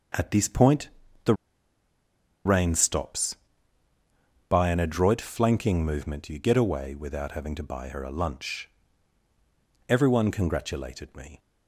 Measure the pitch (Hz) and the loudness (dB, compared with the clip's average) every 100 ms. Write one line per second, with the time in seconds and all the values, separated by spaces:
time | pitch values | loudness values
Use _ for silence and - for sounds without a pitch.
0 | _ - - - - - 127 147 - - | _ -6 0 0 0 6 6 6 -2 -18
1 | - - - 110 _ _ _ _ _ _ | -20 -4 0 0 _ _ _ _ _ _
2 | _ _ _ _ 95 95 87 82 - 76 | _ _ _ _ 2 4 2 0 0 -2
3 | - - - - _ _ _ _ _ _ | -6 -8 -8 -8 _ _ _ _ _ _
4 | _ _ _ _ _ 90 87 85 82 82 | _ _ _ _ _ 2 2 2 0 2
5 | 92 123 - - 117 113 113 87 78 73 | 2 2 -4 0 2 2 2 0 0 -2
6 | 67 73 - 76 117 123 110 71 67 71 | -6 -10 -10 -4 0 2 2 -2 -6 -10
7 | 73 73 71 80 73 73 71 65 65 71 | -8 -6 -6 -6 -8 -8 -8 -10 -8 -10
8 | 65 73 85 65 - - - _ _ _ | -8 -4 -4 -4 -10 -12 -14 _ _ _
9 | _ _ _ _ _ _ _ _ - 123 | _ _ _ _ _ _ _ _ -2 2
10 | 139 120 107 101 87 78 - 76 64 - | 4 4 2 0 0 -2 -4 -8 -10 -14
11 | - 71 69 76 _ _ | -16 -16 -18 -20 _ _